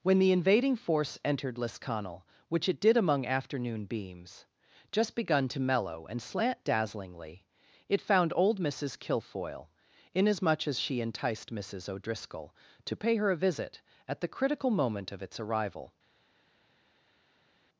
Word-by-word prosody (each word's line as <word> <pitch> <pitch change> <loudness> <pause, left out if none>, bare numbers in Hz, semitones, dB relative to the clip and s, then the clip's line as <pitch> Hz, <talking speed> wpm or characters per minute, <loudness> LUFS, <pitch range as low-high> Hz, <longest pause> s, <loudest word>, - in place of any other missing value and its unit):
When 190 +1 +6
the 190 0 +7
invading 210 +9 +5
force 160 - 0
entered 135 -4 -1
Lisconnel, 105 -6 -5 0.2
which 170 +1 +1
it 180 -7 +1
did 225 +3 +7
among 145 - +3
afternoon 125 -4 -2
beams, 95 -4 -9 0.5
just 220 +2 +1
begun 150 - +2
to 135 - -5
mellow 120 -12 0
and 115 +5 -5
slant 235 - -1
dazzlingly, 95 -6 -3 0.4
it 200 - +2
found 185 -5 +4
old 200 +3 +4
Missus 145 -4 -3
Kilfoyle, - - -5 0.4
inasmuch 180 -6 +3
as 140 -4 0
she 125 -4 0
enticed 115 0 -3
Missus 100 -4 -8
O'Driscoll 100 +3 -7 0.3
to - - -3
pay 230 +1 +2
her 210 -1 +2
a 185 - +2
visit 185 -2 -1 0.3
at - - -5
the - - -1
critical 270 -1 0
moment 110 - 0
of 100 -1 -11
its 95 - -9
arrival. 110 -3 -3
135 Hz, 140 wpm, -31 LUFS, -, 0.5 s, the